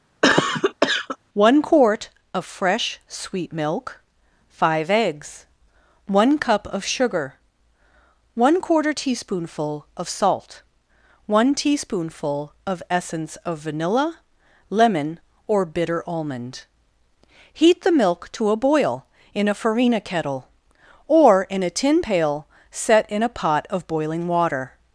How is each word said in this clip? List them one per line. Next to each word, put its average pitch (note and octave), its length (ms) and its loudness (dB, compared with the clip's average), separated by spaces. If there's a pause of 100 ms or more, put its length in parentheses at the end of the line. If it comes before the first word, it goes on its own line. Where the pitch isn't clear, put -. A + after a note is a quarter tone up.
(1300)
One A#3 280 6
quart A#3+ 480 2 (240)
of F3+ 100 -4
fresh, - 640 -4
sweet - 460 -10
milk. D#3+ 480 -6 (480)
Five D#3+ 400 0
eggs. G3 560 -2 (600)
One A3+ 320 2
cup G#3+ 300 -2
of G3 160 -8
sugar. E3+ 540 -4 (1000)
One C#4+ 240 2
quarter D#4 320 0
teaspoonful E3 960 -6 (100)
of - 140 -10
salt. - 540 -2 (640)
One A3+ 280 2
teaspoonful E3 1000 -4 (120)
of F3+ 240 -6
essence E3+ 540 -4
of E3 140 -6
vanilla, E3+ 640 -4 (500)
lemon F3 500 0 (280)
or G3+ 180 0
bitter E3 420 -4
almond. C3+ 560 -8 (880)
Heat E4+ 300 2
the F#4+ 100 2
milk G3+ 400 2
to G#3+ 180 -2
a G#3+ 60 2
boil A3 500 0 (280)
in G#3 160 0
a G3+ 40 -2
farina A3+ 460 0
kettle, D3 480 -6 (600)
or B3+ 360 8
in G3 180 -4
a F3 80 0
tin D4+ 340 0
pail D#3 440 -2 (240)
set - 400 2
in G#3 140 -2
a A#3+ 120 -4
pot D3+ 320 0
of F#3 200 -6
boiling D#3+ 400 -4
water. D#3+ 480 -2 (180)